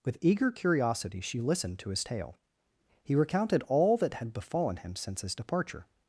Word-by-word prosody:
With 125 -3 -3
eager 200 +10 +5
curiosity 125 - 0
she 120 +5 -4
listened 125 - -1
to 105 - -9
his 95 -1 0
tale. - - -6 0.7
He 140 - -1
recounted 175 +5 +3
all 170 - +6
that - - 0
had 115 -3 -7
befallen 155 - -2
him 90 0 -11
since 95 -1 -5
his 95 -2 -4
departure. - - -4
135 Hz, 175 wpm, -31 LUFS, -, 0.7 s, all